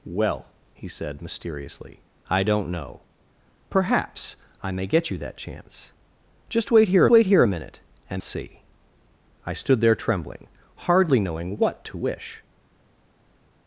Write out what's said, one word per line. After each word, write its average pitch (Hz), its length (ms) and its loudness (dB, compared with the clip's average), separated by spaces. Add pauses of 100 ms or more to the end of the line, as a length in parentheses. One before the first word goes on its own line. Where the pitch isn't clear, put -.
'"Well," 87 520 -4 (180)
he - 140 -14
said 73 340 -8
mysteriously, 76 800 -10 (260)
"I 95 140 2
don't 98 300 0
know, 73 320 -8 (680)
perhaps - 640 -2 (260)
I 95 80 -4
may 92 160 -4
get 160 240 0
you 90 80 -4
that 71 180 -8
chance; - 560 -16 (560)
just - 220 -2
wait 220 160 8
here 180 220 6
wait 226 160 8
here 185 200 6
a 104 100 4
minute, 71 260 -8 (300)
and 95 120 -4
See." - 460 -10 (800)
'I 131 80 -4
stood 120 260 0
there 113 160 4
trembling, - 540 -4 (300)
hardly 175 400 2
knowing 90 360 -4
what - 300 -2
to - 100 -12
wish. - 480 -8 (1200)